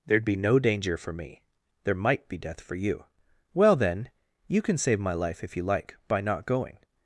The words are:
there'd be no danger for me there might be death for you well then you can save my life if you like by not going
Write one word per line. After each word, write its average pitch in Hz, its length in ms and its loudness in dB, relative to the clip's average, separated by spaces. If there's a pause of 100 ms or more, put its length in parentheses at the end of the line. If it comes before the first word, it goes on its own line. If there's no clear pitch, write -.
there'd 110 180 4
be 104 100 2
no 104 220 4
danger 104 400 2
for - 160 -10
me 78 300 -12 (400)
there 101 120 0
might 110 320 0
be 92 100 -8
death 78 220 -10
for - 160 -10
you 95 300 -4 (480)
well 202 220 6
then 104 340 0 (380)
you 202 140 0
can 196 160 -2
save 110 220 0
my 98 140 -2
life 85 300 -4
if - 120 -12
you 87 80 -4
like 98 320 -4 (120)
by 101 140 0
not 101 240 -4
going 127 340 -2 (260)